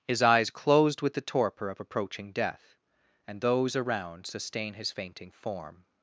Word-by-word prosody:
His 125 -1 0
eyes 115 -2 +7
closed 150 0 +4
with 140 -1 0
the - - -3
torpor 100 - -1
of 95 - -10
approaching 100 0 -6
death, - - -4 0.5
and 100 0 -12
those 125 +2 +2
around 100 -9 -3
sustain 110 -2 -6
his 110 +1 -4
fainting 90 -1 -10
form. 90 -5 -10
110 Hz, 160 wpm, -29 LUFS, 95-125 Hz, 0.5 s, eyes